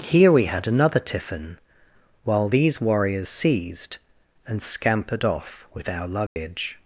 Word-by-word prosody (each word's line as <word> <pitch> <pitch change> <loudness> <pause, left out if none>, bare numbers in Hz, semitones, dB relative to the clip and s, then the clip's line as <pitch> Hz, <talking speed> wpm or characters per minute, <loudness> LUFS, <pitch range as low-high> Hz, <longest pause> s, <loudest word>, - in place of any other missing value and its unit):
Here 180 +3 +7
we 135 -8 +6
had 90 +2 -4
another 145 +8 +3
tiffin, 80 +2 -7 0.7
while 105 -1 +1
these 140 +5 +2
warriors 100 -4 0
seized 90 - 0 0.5
and 105 -2 -5
scampered 110 -2 0
off - - -4
with - - -10
our 90 -1 -6
luggage. 90 -4 -6
105 Hz, 130 wpm, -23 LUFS, 90-125 Hz, 0.7 s, Here